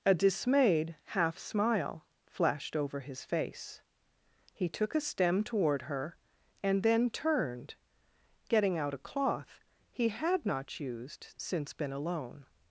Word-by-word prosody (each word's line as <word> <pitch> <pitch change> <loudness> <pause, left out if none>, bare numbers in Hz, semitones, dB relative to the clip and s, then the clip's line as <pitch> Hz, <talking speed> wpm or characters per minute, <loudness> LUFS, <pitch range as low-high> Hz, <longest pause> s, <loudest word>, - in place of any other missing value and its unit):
A 195 - +7
dismayed 195 - +4
half 165 -4 +1
smile 210 -5 0 0.2
flashed 160 -3 0
over 140 -2 -1
his 135 -1 -9
face. - - -4 0.7
He 180 - -1
took 215 - -2
a 310 - +4
stem 190 -9 +2
toward 170 - +1
her, 145 +3 -5 0.5
and 195 0 +3
then 230 +3 +5
turned, 220 - -1 0.7
getting 200 -6 +4
out 145 -2 -1
a - - -4
cloth 275 - -2 0.3
he 235 -2 +1
had 325 - 0
not 135 -1 -2
used 125 -1 -8
since 155 -6 -3
been 145 -3 -4
alone. 140 -2 -5
175 Hz, 130 wpm, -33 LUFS, 145-220 Hz, 0.7 s, A